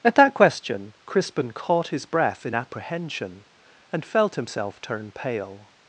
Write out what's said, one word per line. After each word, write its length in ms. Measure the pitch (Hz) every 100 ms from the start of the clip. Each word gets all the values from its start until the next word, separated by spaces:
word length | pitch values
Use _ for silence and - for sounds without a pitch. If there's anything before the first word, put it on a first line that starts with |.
At 120 | 233
that 180 | - 269
question 600 | - 190 - - 104 101 _
Crispin 460 | - 202 180 - 127
caught 380 | - - 170 160
his 160 | 147
breath 380 | - 165 131 98
in 100 | 127
apprehension, 880 | 117 127 117 101 170 165 - 98 92 _ _ _ _ _
and 140 | 165 -
felt 300 | 226 214 -
himself 440 | 120 117 101 -
turn 320 | - 110 107
pale. 600 | - 135 113 95 98 107 _